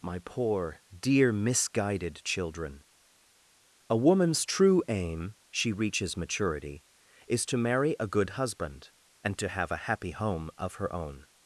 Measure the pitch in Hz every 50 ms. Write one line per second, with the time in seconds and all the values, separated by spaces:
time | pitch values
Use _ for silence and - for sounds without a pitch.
0 | - 92 87 90 - - - 123 123 110 107 95 87 80 76 - _ _ 95 87
1 | - 123 139 135 135 123 110 101 104 117 127 - - - - 113 101 101 101 92
2 | 87 85 76 - - - - 98 90 82 78 85 82 71 69 71 - _ _ _
3 | _ _ _ _ _ _ _ _ _ _ _ _ _ _ _ _ _ _ 117 113
4 | 123 156 190 190 180 170 156 - - - - - 190 196 190 175 - - 113 98
5 | 90 85 82 80 85 98 107 _ _ _ - - - 120 101 98 110 104 - -
6 | 101 85 - 90 82 - - - 104 90 76 73 71 73 71 71 _ _ _ _
7 | _ _ - - - - 117 117 - - 139 120 117 117 123 131 139 156 - -
8 | 113 101 - 104 98 92 - 135 131 120 - - 87 76 69 67 - - _ _
9 | _ _ _ _ - 104 98 - 104 90 - 98 87 - - - - - 110 -
10 | - 90 78 - 107 107 92 80 80 80 - - 92 92 - - 101 - - 87
11 | 80 73 71 65 73 _ _ _ _